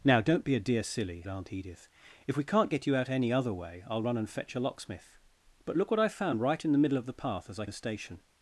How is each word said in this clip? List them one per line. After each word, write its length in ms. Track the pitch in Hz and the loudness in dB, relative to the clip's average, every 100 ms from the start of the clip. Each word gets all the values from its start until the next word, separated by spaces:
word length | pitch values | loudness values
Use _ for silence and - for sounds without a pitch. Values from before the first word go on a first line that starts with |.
"Now 180 | 139 123 | 8 6
don't 220 | 107 160 | 6 2
be 120 | 139 | 2
a 40 | 127 | 0
dear 240 | 98 117 | 2 0
silly," 400 | 101 - 95 85 90 | 0 -4 -4 -6 -8
Aunt 240 | 95 87 | -8 -8
Edith. 380 | 95 90 85 - _ - - - | -10 -10 -14 -20 _ -20 -10 -4
"If 100 | 135 | -2
we 60 | |
can't 260 | 143 208 - | 2 2 2
get 160 | 143 | 0
you 100 | - | 2
out 140 | 131 127 | 0 2
any 240 | 131 117 | 2 4
other 200 | 127 123 | 2 0
way 300 | 92 85 87 104 | -4 -8 -12 -4
I'll 140 | 113 | -2
run 160 | 113 117 | 0 0
and 120 | 107 | -2
fetch 260 | - - 123 | -6 -6 -4
a 40 | |
locksmith. 580 | 127 - - 90 - - - _ - _ - | -4 -6 -12 -12 -14 -20 -20 _ -20 _ -4
But 120 | 165 | -2
look 120 | 202 | 0
what 100 | 220 | 2
I 100 | 220 | 2
found 320 | - 185 113 | 0 -2 0
right 220 | 127 156 | 0 0
in 100 | 160 | 2
the 40 | 143 | 4
middle 200 | 147 135 | 4 2
of 80 | 123 | -2
the 80 | |
path 360 | - 135 95 - | -6 -4 -4 -6
as 100 | 101 | -8
I 60 | |
the 80 | 101 | -8
station." 480 | - 117 107 - 87 _ _ | -6 -6 -6 -8 -14 _ _